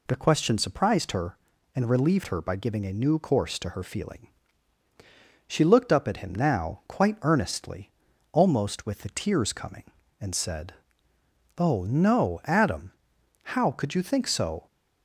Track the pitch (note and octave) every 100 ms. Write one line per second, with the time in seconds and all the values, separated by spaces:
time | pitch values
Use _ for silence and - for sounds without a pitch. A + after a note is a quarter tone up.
0 | - B2+ - D#3 - A2 - - G3 G#3+
1 | - F#2+ E2+ - _ _ _ - A#2 B2
2 | C#3+ F#3+ - F#2 - F#2+ A#2 G#2+ G2 G2
3 | C3+ D#3 - C3 E2 - F2 F#2+ F2 -
4 | D2 - - _ _ _ _ _ _ _
5 | - - _ _ _ - D#3 B3 - D3
6 | - F#2 - F2+ D3 A2 D#2+ - - -
7 | G3+ G#3+ D3 D#3 G#2+ - - F2+ G2+ _
8 | _ _ _ D3+ F#3+ B2 G2+ - - G2+
9 | - - G3+ F#3 G#2 - - - - _
10 | _ _ G2+ - - D#2 D#2+ - _ _
11 | _ _ _ _ _ - E3+ G#2+ F#2 C#3
12 | G3 A3+ A2 E2+ - F3+ A3 D#2 F#2 _
13 | _ _ _ _ - B3+ G#3+ - C#3+ F3+
14 | F3+ C#4 A#3+ - E2 D#2+ _ _ _ _